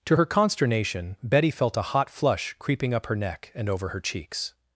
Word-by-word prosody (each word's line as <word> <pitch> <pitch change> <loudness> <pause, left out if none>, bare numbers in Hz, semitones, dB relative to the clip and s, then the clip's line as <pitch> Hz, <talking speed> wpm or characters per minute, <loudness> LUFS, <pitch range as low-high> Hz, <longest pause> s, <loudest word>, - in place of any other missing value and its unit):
To 160 - +5
her 170 +1 +6
consternation 115 - +1
Betty 145 +6 +5
felt 125 -3 0
a - - +1
hot 140 0 +1
flush - - 0
creeping 135 -3 -1
up 115 -1 -2
her 110 - -1
neck 100 -5 -6
and 110 -4 -4
over 95 -1 -2
her - - -7
cheeks. - - -4
120 Hz, 200 wpm, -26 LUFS, 105-145 Hz, -, her